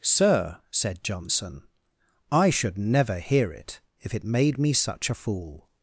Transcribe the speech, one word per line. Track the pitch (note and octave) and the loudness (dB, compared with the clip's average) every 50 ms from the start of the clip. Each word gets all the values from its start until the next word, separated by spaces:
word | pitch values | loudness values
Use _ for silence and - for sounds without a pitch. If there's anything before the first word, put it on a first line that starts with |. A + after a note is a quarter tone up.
Sir," | - - - - F#3+ G#3 F3 G#2 F2 E2 E2 - _ _ | 2 2 2 4 6 4 4 4 2 -2 -8 -14 _ _
said | - - - G#2 F2+ - - | -6 -4 -4 -4 -6 -4 -6
Johnson," | - G2+ F2+ E2+ F#2 - - G#2 F2+ E2 - - _ _ _ _ _ _ _ _ _ _ _ _ _ | -6 -6 -6 -4 -4 -4 -4 -4 -6 -12 -14 -18 _ _ _ _ _ _ _ _ _ _ _ _ _
I | C#3 D#3+ F#3+ F#3+ | 2 4 4 4
should | - - - G2+ F2 | 2 2 -2 -2 -2
never | G2+ G2+ G#2+ A#2+ A#2 A#2 G#2+ F#2+ F2 | -2 -2 2 2 2 2 0 -4 -8
hear | - - C#3 C#3 A#2 F2+ | -2 0 2 2 2 0
it, | D2 G#1 - - - - _ _ _ _ | -4 -12 -16 -18 -18 -20 _ _ _ _
if | - - - | -10 -6 -6
it | A2 - | -6 -4
made | - A#2 B2 C#3 D3+ C#3+ | -2 2 2 2 2 2
me | C3+ D3 D3+ C#3 | 2 0 2 2
such | - - - - - - - | 0 0 -2 -4 -4 -4 -6
a | B2+ | -6
fool." | - - A#2+ G2+ F#2 F2 D#2+ D2 - _ _ _ _ | -4 -4 -4 -4 -4 -6 -10 -14 -18 _ _ _ _